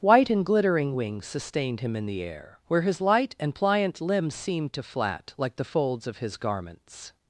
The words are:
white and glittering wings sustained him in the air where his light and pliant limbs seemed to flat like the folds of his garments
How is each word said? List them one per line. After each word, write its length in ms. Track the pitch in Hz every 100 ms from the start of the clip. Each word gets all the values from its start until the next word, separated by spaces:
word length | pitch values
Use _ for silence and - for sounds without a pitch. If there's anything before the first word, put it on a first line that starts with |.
white 300 | 196 240 254
and 120 | 208
glittering 520 | 180 214 196 165 143
wings 320 | 131 110 104 -
sustained 560 | 147 - 151 131 117
him 120 | 123
in 140 | 110 104
the 160 | 98
air 380 | 87 76 - - _
where 140 | 170
his 200 | 180 175
light 320 | 190 220 262 -
and 160 | 147
pliant 480 | - 196 208 196 -
limbs 320 | 165 196 160
seemed 400 | - - 170 151
to 80 | -
flat 500 | 120 131 107 87 - -
like 180 | 131 -
the 80 |
folds 420 | 131 165 135 123 120
of 120 | 107
his 180 | 113 -
garments 800 | 110 101 87 85 _ - - _